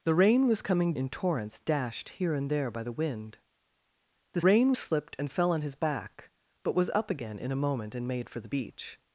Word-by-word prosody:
The 160 -1 +3
rain 225 +9 +7
was 225 -3 +2
coming 175 -3 +2
in 130 -2 -3
torrents 130 - -2
dashed 135 -7 -2
here 175 -5 -1
and 140 0 -2
there 145 -4 0
by 115 0 -6
the 120 - -5
wind. 115 -8 -4 0.9
The 175 - 0
rain 225 +9 +7
slipped 155 - -1
and 145 -1 -3
fell 175 +3 +2
on 160 - 0
his 145 -2 -5
back, 150 -2 -4 0.3
but - - 0
was 180 0 +2
up 210 -1 0
again 115 - -4
in 130 +5 -4
a - - -1
moment 135 -6 -2
and 125 0 -4
made 125 -1 -3
for 120 - -8
the 110 - -15
beach. 135 -4 -5
145 Hz, 215 wpm, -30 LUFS, 125-175 Hz, 0.9 s, rain